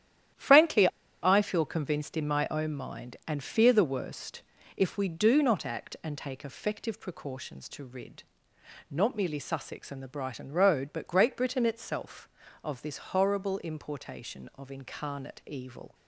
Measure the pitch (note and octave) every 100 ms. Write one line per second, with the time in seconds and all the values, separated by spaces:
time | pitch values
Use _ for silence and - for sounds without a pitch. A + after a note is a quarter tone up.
0 | _ _ _ _ - C#4+ E4 - F#3 _
1 | _ _ F#3 G3+ G3 F3 D#3 E3 C#3+ D3+
2 | D3 - D3 D3 D3 D3+ D#3 C#3+ B2+ A#2
3 | A#2+ - - D3 - - A#3 G#3+ D3 C3
4 | A2 - - - _ _ - - F#3+ -
5 | G3 E3 G#3+ C#4+ C#4 F#3+ C3+ A#2 - -
6 | D#3+ D3 C#3+ C3 C#3+ - G#3 G#3+ - -
7 | - - C#3+ C3 - C3+ - - C3 B2+
8 | - - _ _ _ _ - - - C#3+
9 | F#3+ - F3+ D3 - D3+ - - - C3+
10 | C3 C#3+ C3 - C3+ D#3 G3 C#3 C#3+ D#3+
11 | - F3+ A#3 - B3+ C4 A#3 A3+ - C3+
12 | - - - _ - - - B2+ D#3 -
13 | - F#3+ G3 G3+ F#3+ G3 E3+ D#3 - C#3+
14 | - B2+ A#2+ C3+ B2+ - C3 C3+ C3 -
15 | D3 C#3+ C3 - - C#3+ B2+ B2 - _